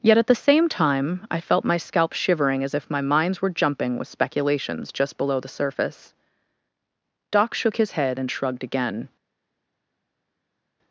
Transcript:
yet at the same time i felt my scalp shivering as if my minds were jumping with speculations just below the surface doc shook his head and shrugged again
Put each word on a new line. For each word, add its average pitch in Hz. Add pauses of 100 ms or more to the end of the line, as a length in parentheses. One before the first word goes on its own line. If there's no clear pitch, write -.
yet 214
at 226
the -
same 311
time 147
i 170
felt 180
my 170
scalp 165
shivering 139
as 139
if 147
my 143
minds 156
were 196
jumping 139
with -
speculations 139
just -
below 139
the 131
surface - (1160)
doc 214
shook -
his -
head 131
and 131
shrugged 127
again 123 (1800)